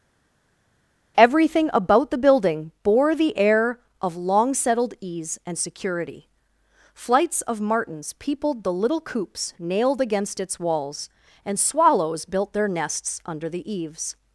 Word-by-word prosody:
Everything 315 +6 +6
about 225 +5 +4
the 300 - -2
building 185 - +3
bore 265 +10 +4
the 315 -6 0
air 220 +4 +3 0.2
of 180 -2 -4
long 205 +9 +2
settled 245 -2 +1
ease 170 -4 -7
and 175 -2 -8
security. 175 0 -5 0.7
Flights 270 +7 +2
of 235 -3 -6
martins 210 -9 -3
peopled 290 -5 -4
the 185 - -1
little 230 - -1
coops 225 - -6
nailed 225 +11 0
against 205 -4 -2
its 185 -1 -6
walls, 150 -4 -4 0.4
and 200 0 -4
swallows 175 - +3
built 195 +2 -3
their 210 0 0
nests 165 -5 -4
under 165 -1 -8
the 175 +5 -9
eaves. 160 -5 -7
205 Hz, 135 wpm, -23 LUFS, 175-255 Hz, 0.7 s, Everything